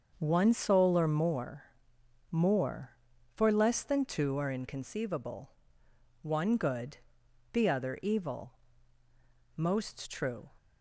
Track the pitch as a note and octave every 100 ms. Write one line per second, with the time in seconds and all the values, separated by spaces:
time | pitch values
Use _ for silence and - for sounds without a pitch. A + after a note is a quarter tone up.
0 | _ - D3+ E3+ G#3 A#3 - F#3+ F#3 F3
1 | D#3+ D3+ E3+ D3 B2 C#3 - _ _ _
2 | - - _ E3 F3+ G#3 C3+ A#2 C3 _
3 | _ _ - - A3 G#3+ A3 B3 - C#4+
4 | C4+ - C#3+ C#3 C#3 C3 B2+ C3+ C3 G#3
5 | A3 D#3 A#2+ G#2 C#3 _ _ _ - _
6 | - _ D3+ D#3 F#3 A#3 D3+ B2 B2 -
7 | - _ _ - - A#3+ G#3 C3+ C3 -
8 | G3+ A3 E3 A2 B2 _ - _ - _
9 | _ - _ _ _ - E3 G#3 - -
10 | - - C3+ A#2 C#3+ - _ _